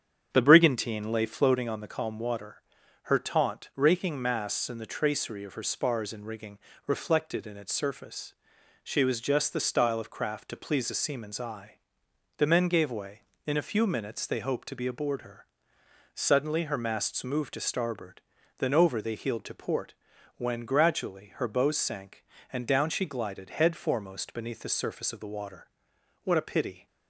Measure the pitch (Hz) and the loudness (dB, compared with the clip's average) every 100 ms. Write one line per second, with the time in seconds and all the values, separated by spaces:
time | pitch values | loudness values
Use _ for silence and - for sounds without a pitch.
0 | _ _ _ 131 123 165 160 127 120 110 | _ _ _ 4 10 10 10 2 -4 -4
1 | 107 113 110 - 135 127 120 107 107 - | 0 0 0 2 4 4 0 -6 -6 -4
2 | 113 110 117 117 107 - _ _ _ _ | -4 -4 -4 -4 -8 -18 _ _ _ _
3 | - 135 - 160 123 104 - - 147 180 | 0 0 2 0 0 -2 -14 2 4 4
4 | 180 143 123 120 104 - - 117 110 - | 0 -2 -2 -2 -4 -6 -6 -8 -8 -2
5 | 151 143 - 104 101 113 104 - 131 117 | 0 0 -4 -6 -8 -6 -6 -2 -2 0
6 | 107 107 107 113 107 101 - - - 139 | -4 -8 -10 -10 -10 -14 -20 -12 -4 -4
7 | - 160 - 113 107 101 104 - 143 135 | 2 0 2 -6 -6 -12 -8 -4 -4 -4
8 | 120 - - _ _ _ _ _ - 151 | -14 -14 -14 _ _ _ _ _ -2 2
9 | 131 117 139 143 - 156 - - 120 113 | 2 2 2 2 2 -2 0 2 2 0
10 | 107 - 113 104 - 113 - 143 117 110 | -6 -6 -4 -6 -10 -12 -2 -2 -2 -4
11 | - 135 107 107 120 104 101 _ _ _ | -6 -6 -10 -8 -8 -10 -14 _ _ _
12 | _ _ _ - 151 170 180 165 147 113 | _ _ _ 0 4 4 4 2 0 -2
13 | 98 104 _ _ - 147 - 202 226 131 | -8 -16 _ _ -2 -2 0 0 2 0
14 | 101 110 - 120 113 123 - 120 123 123 | -4 -8 -4 -2 0 -2 -4 -4 -4 -2
15 | 147 135 104 - - _ _ _ _ _ | -4 -4 -8 -20 -20 _ _ _ _ _
16 | _ - - 143 147 160 151 139 117 110 | _ -8 4 4 4 -2 0 -2 0 -2
17 | - - 127 147 - - - - 117 110 | -4 -6 -4 -2 -4 -4 -4 -2 -2 -4
18 | 92 - _ _ _ _ 131 147 175 120 | -10 -18 _ _ _ _ 2 6 6 4
19 | 110 107 135 117 - 113 - 147 95 _ | -2 -2 -2 -2 -6 -10 -2 -2 -4 _
20 | _ _ - _ 123 120 117 135 165 160 | _ _ -20 _ -4 -4 0 4 4 2
21 | 110 95 101 - 120 117 143 151 - 104 | -6 -10 -16 -4 -2 2 2 0 -4 -4
22 | 101 - _ - - 123 120 135 156 - | -8 -20 _ -20 -8 -6 0 2 2 -2
23 | 175 131 107 95 95 - 165 160 - 120 | -4 -2 -4 -6 -12 2 2 2 -2 -2
24 | 98 95 - - 113 117 120 - 117 - | -2 -10 -8 -6 -8 -8 -6 -4 -4 -4
25 | 113 104 104 104 101 90 - _ _ _ | -8 -6 -8 -8 -8 -12 -20 _ _ _
26 | _ _ - 165 - 170 123 90 _ _ | _ _ 0 0 2 -2 -2 -8 _ _